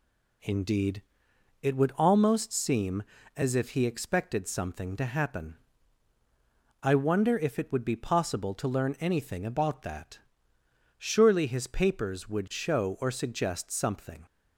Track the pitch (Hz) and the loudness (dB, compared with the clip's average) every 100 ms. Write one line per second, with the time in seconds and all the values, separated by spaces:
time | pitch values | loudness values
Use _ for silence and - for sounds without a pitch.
0 | _ _ _ _ - 98 95 104 98 98 | _ _ _ _ -2 -2 0 0 0 -2
1 | _ _ _ _ _ _ 139 135 135 131 | _ _ _ _ _ _ -4 2 0 4
2 | 160 208 208 220 - - - 120 98 95 | 6 6 6 4 0 -4 0 2 2 -2
3 | - - - - 135 123 117 135 120 117 | -6 -18 -20 -4 0 0 0 0 -2 -2
4 | - 180 - 110 87 - 90 - 92 98 | -2 -2 0 -6 -4 -6 -6 -6 -8 -4
5 | 127 139 147 90 80 80 _ _ _ _ | -4 -2 -4 -4 -10 -16 _ _ _ _
6 | _ _ _ _ _ _ _ _ 135 139 | _ _ _ _ _ _ _ _ 2 4
7 | 143 185 214 240 151 - 156 131 120 113 | 4 2 2 2 0 -2 -2 -2 -2 -4
8 | - 170 160 110 98 98 135 131 135 143 | 0 0 0 -4 -4 -4 -2 0 -2 -2
9 | 165 170 - 90 107 123 156 - - 78 | -2 -2 -2 -6 -4 -2 -2 -4 -10 -12
10 | 76 - _ _ _ _ _ _ _ _ | -14 -20 _ _ _ _ _ _ _ _
11 | - - 220 185 143 127 - - 190 190 | -2 6 6 6 0 -2 -4 0 0 0
12 | 98 92 104 104 98 - - 143 95 98 | -6 -6 -4 -4 -4 -6 -2 0 0 -2
13 | 127 127 131 117 104 98 - - 123 98 | -4 -4 -6 -2 -4 -4 -6 -2 -2 -4
14 | - - 80 _ _ | -10 -18 -20 _ _